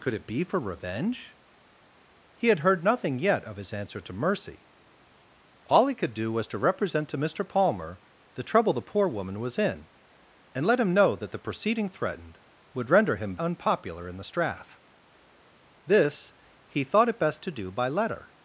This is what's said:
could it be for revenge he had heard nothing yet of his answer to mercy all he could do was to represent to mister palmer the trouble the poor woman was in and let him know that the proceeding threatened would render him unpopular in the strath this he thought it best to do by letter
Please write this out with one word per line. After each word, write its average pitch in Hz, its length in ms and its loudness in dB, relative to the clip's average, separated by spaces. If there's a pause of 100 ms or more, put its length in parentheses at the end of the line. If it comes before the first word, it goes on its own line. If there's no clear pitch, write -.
could 120 140 -2
it - 100 -8
be 117 180 -4
for 180 160 -4
revenge 110 760 -6 (960)
he - 140 -2
had 208 120 4
heard 175 240 2
nothing 175 360 0
yet 165 260 0
of 107 120 -10
his 101 140 -10
answer 104 300 -8
to 95 120 -14
mercy 160 520 -4 (1000)
all 196 180 6
he 277 80 -2
could 127 220 -4
do 110 160 -2
was 113 160 0
to - 100 -8
represent 151 520 0
to - 80 -6
mister 160 260 -4
palmer 107 580 -2 (320)
the - 80 -8
trouble 214 320 4
the 127 80 0
poor 202 260 2
woman 98 320 -4
was 120 200 -4
in 101 300 -2 (680)
and 135 100 -2
let 240 140 2
him 185 160 2
know 180 200 6
that 95 140 -8
the 107 100 -8
proceeding 214 480 -4
threatened 82 520 -8 (340)
would 120 160 -6
render 170 280 6
him 95 200 -6
unpopular 165 720 -4
in 90 80 -10
the 98 80 -12
strath - 560 -6 (1040)
this 156 520 2 (280)
he 139 200 -2
thought 220 240 4
it 226 100 -4
best 151 240 0
to 180 100 -8
do 98 200 -8
by 123 160 -2
letter 175 460 -4 (100)